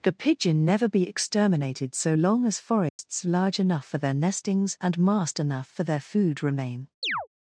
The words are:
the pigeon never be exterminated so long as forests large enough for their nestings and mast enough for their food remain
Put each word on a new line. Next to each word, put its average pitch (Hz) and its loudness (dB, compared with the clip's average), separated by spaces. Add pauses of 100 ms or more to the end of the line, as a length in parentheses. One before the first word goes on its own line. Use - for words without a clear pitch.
the 190 4
pigeon 170 2
never 208 2
be 185 2
exterminated 156 0
so 160 0
long 196 2
as 208 -2
forests - -4
large 180 0
enough 180 0
for - -6
their 139 0
nestings 190 -2
and 180 -2
mast 185 0
enough 135 -2
for - -8
their 151 -2
food 185 -2
remain 135 -4 (640)